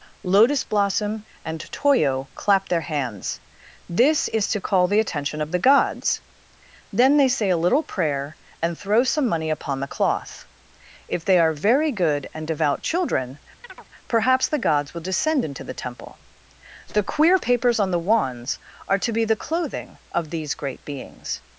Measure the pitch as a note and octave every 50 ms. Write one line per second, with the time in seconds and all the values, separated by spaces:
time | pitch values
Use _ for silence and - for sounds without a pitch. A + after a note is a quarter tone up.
0 | - - - _ - F3+ F#3 G3+ A3+ B3 D4 C4+ - _ G#3 G#3 G3+ G3 - -
1 | G#3+ G#3 G#3+ A3 G#3 - - - - D#3+ D#3+ D#3 - - - - - C#4+ C#4 A3
2 | D#3 C#3 C3 C3 C#3 - _ - - - G3 F#3+ - - F3+ E3 D#3+ - D#3 C#3+
3 | C3+ A#2+ G#2+ F#2+ - - - - _ _ _ - - - - - - - E3+ F3+
4 | B3 D4 D#4 D4+ - - - A3 G#3 - - G3+ - - G3+ F#3 F3+ F3+ G3+ G#3+
5 | G#3+ - - D#3 C#3+ - - D3+ D3+ D#3 E3+ F3 F3+ B3+ C#4+ B3+ D3 A2 G2 A#2
6 | - - - - _ _ _ _ _ _ _ _ - - - - - _ - G3
7 | B3 C4+ C#4+ D4 C#4 B3+ - - G#3+ F#3+ F3+ E3 E3 F3+ A#3 D4+ D#4+ - - -
8 | E3+ D3+ C#3+ C#3 C#3 D3+ D3+ - - - - _ - E3+ E3 - - G3 G#3 A#3
9 | C4 - - D4+ C#4 A3+ F3 D#3+ D#3+ D#3 D#3 - - D3+ C#3 C3+ C#3 - - -
10 | G3+ E3+ B2 F#2 - - - - - - _ _ _ _ - _ - - - -
11 | - - - E3+ - - F#3 F3 E3 D#3+ D#3 C#3+ D#3 G#3 B3 D4 D#4 D#4 A#3 G3
12 | F3+ D#3 D3 D3 C3+ - - D#3+ D#3+ D3+ D#3+ D3 D#3+ D3 C#3 - - - - F4+
13 | F4+ B3 E3+ C3 B2+ B2 C#3 - _ - - _ - - F4+ - A3+ _ - -
14 | _ _ - A3+ G3+ B3 C4 C4 - - D#4 C4+ G#3+ F3 D3+ D3 D3 - - E3+
15 | D#3+ F#3 F#3 - - D#4 D#4+ C#4+ F#3 D3 C#3 - D#3 C#3+ B2+ - - B2+ A#2+ -
16 | - - - - - - - _ _ _ _ _ - - - - - - - G#3+
17 | G3+ - - - D4+ E4 F#4 F4 - A#3+ B3 A#3+ - B3 A#3 - G3+ F#3+ F3+ E3+
18 | E3 F3+ A3+ A3 D3+ C3 B2 A#2+ A#2+ - - - - - - - - - F#3+ F#3+
19 | - - G#3+ A3+ A3+ G#3 A3 - - - D#4 F4 F4 A#3 D3 B2 A#2 - - -
20 | _ _ - F3 D#3+ D3+ E3+ D#3+ D#3 C#3+ - - D3 C#3 B2+ - _ - C#3+ C3+
21 | A2+ E2 C2+ A1+ - - - - _ _ _